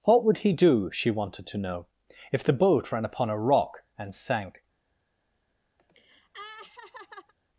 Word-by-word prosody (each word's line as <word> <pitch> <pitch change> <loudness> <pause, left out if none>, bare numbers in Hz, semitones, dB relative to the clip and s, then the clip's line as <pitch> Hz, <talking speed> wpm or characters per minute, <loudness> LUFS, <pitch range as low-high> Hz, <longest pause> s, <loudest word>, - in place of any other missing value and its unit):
What 235 +3 +6
would 215 - +3
he 210 - +2
do, 145 - +4
she 115 - 0
wanted 100 -3 -7
to - - -9
know, 90 -3 -7 0.4
if - - -1
the 155 - +2
boat 185 -2 +2
ran 115 -2 -3
upon 110 +2 -4
a 105 0 -4
rock 135 +5 +1 0.2
and - - -11
sank. - - -3
115 Hz, 135 wpm, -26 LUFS, -, 0.4 s, What